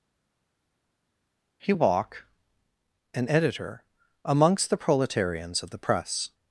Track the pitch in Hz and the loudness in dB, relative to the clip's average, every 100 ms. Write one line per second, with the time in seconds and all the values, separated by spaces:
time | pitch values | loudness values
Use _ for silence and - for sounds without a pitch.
0 | _ _ _ _ _ _ _ _ _ _ | _ _ _ _ _ _ _ _ _ _
1 | _ _ _ _ _ _ - 190 120 90 | _ _ _ _ _ _ -2 2 4 2
2 | 107 - - _ _ _ _ _ _ _ | -2 -12 -20 _ _ _ _ _ _ _
3 | _ 123 123 156 156 - 92 117 _ _ | _ -6 0 2 2 -4 -12 -12 _ _
4 | _ _ - 143 156 190 - 196 - 135 | _ _ 0 4 4 4 -2 -2 2 2
5 | 131 117 90 82 85 90 - - - 90 | 2 0 -2 -4 -6 -8 -8 -8 -2 -2
6 | - - - _ _ | -2 -10 -10 _ _